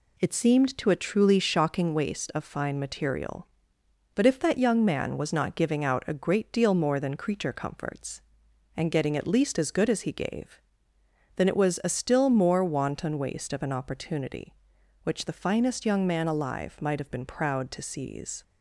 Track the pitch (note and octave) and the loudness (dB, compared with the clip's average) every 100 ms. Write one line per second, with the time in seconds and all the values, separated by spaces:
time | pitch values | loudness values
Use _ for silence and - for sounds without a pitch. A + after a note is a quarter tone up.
0 | _ _ F3 - A#3 B3 C4 - G#3 F3 | _ _ -4 2 6 6 4 2 2 2
1 | - G#3 G3+ G3 - F3 D#3 - E3+ D#3 | 2 4 6 6 4 0 0 0 0 0
2 | D3 - - D#3 - C#3+ C#3+ C#3 C#3 - | -2 -4 -6 -6 -6 -4 -2 -2 -6 -4
3 | C#3+ B2+ C2+ - - _ _ _ _ _ | -4 -2 -6 -10 -16 _ _ _ _ _
4 | _ - A3+ C4 E4 B3+ B3+ A#3 G#3+ C#3 | _ 4 4 4 0 2 2 4 2 2
5 | A#2+ C3+ D3+ D#3 C3+ - D#3+ D3+ C#3+ B2+ | -2 -4 -2 -2 -2 -2 0 0 0 -2
6 | - D3+ - G3 - A#3 A3+ F#3 D3 C#3 | -4 -6 0 0 0 2 4 4 2 0
7 | C#3 D3 - G3+ C#3 - - - - - | -2 -4 -6 -4 -6 -6 -10 -8 -10 -10
8 | - - _ _ _ _ _ - E3 D#3+ | -14 -16 _ _ _ _ _ -2 0 2
9 | D3+ D3 - A3+ C#4+ - D3+ - A3 G#3 | 0 -2 0 2 2 0 -2 0 0 0
10 | - - - - - - _ _ _ _ | -4 -6 -8 -8 -14 -20 _ _ _ _
11 | _ _ _ - F#3 - F#3+ F3 F3+ - | _ _ _ 2 2 4 2 0 -4 -4
12 | - B3+ C4+ A#3 F3 F3+ F#3 C#3+ C#3 C#3+ | 2 4 6 6 4 4 2 0 0 -2
13 | D#3+ D3+ C3+ - - C#3 C#3+ C3 - C3 | -4 -4 -4 -6 -8 -6 -4 -6 -6 -10
14 | - D#3 C3+ - - _ _ _ _ _ | -6 -6 -4 -10 -14 _ _ _ _ _
15 | - - - - - A3 B3+ - A3 G3 | -6 -4 -6 -6 -2 2 0 0 0 2
16 | F#3 E3 D#3+ D3+ C3+ - D#2 - D3 C#3+ | 0 0 0 -2 -2 -6 -10 -6 -4 -4
17 | C#3+ B2 B2+ - D3+ C3+ C3 - - - | -6 -8 -10 -4 -2 -2 -4 -10 -10 -10
18 | B2+ G#1 - - _ _ | -10 -10 -12 -14 _ _